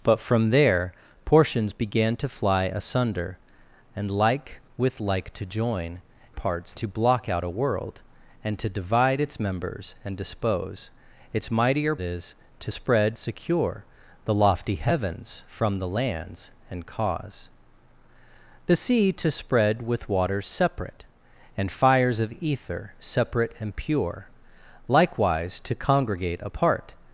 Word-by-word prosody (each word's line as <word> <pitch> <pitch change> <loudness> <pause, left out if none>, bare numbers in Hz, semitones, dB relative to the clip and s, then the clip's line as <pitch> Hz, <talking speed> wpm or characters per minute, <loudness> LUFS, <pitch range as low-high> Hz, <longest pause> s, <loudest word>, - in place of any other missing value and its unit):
But 110 0 +5
from 110 -1 +3
there 95 -9 +5 0.3
Portions 125 -9 +5
began 110 +2 0
to 140 - -3
fly 100 -7 +1
asunder, 95 -2 -1 0.6
and 100 0 -4
like 110 +8 +1 0.2
With 125 -1 0
like 95 -3 -2
to 105 - -7
join, 95 -4 -3 0.3
parts 85 0 -5
to 115 - -3
block 120 +5 +2
out 85 0 -1
a 90 - -4
world, 130 +11 -3 0.4
And 105 -2 -3
to 110 - -2
divide 120 +9 +2
its 150 0 -2
members 95 -2 -5
and 100 -1 -6
dispose 95 -2 -3 0.4
Its - - -3
mightier 135 +7 +2
is, 90 -1 -6 0.3
to - - -6
spread 110 -1 +2
secure 165 +8 -2 0.4
The 110 - +2
lofty 100 -3 +3
heavens - - -2
from 105 -4 -1
the 95 -1 -4
lands, 115 -3 -4 0.2
and 90 -2 -9
cause - - -5 1.2
The 175 - +6
sea 210 0 +5
to 160 - +1
spread 115 -3 +2
with 120 -1 -4
waters 100 +1 0
separate, - - -2 0.5
And 95 -2 -2
fires 125 -2 +5
of 110 +1 -2
ether 150 -5 -5
separate 115 -1 0
and 105 -3 -7
pure 145 - -2 0.6
Likewise 85 +4 +3
to - - -3
congregate 100 -11 0
apart. - - 0
110 Hz, 130 wpm, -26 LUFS, 95-125 Hz, 1.2 s, The